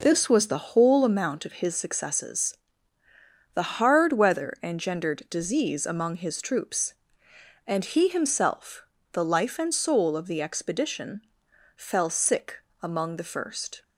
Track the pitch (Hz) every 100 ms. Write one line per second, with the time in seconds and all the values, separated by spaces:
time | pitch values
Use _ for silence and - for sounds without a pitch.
0 | 285 330 - 226 214 143 - 233 247 269
1 | 254 196 165 147 - - 180 175 - -
2 | 147 - - - - - _ _ _ _
3 | _ _ _ _ _ - 175 - 240 302
4 | 330 247 202 165 139 - 175 170 185 175
5 | 156 147 - 175 170 285 202 147 - 170
6 | 165 170 175 - - 254 - - - _
7 | _ _ _ - - _ - 196 190 311
8 | 359 359 302 - 175 - - - _ _
9 | _ - 165 165 240 - 330 320 - 269
10 | 165 156 180 160 151 - - 165 302 -
11 | - 208 _ _ _ _ _ _ - 190
12 | 165 - - - - - _ _ 170 165
13 | 165 165 165 147 - - - - _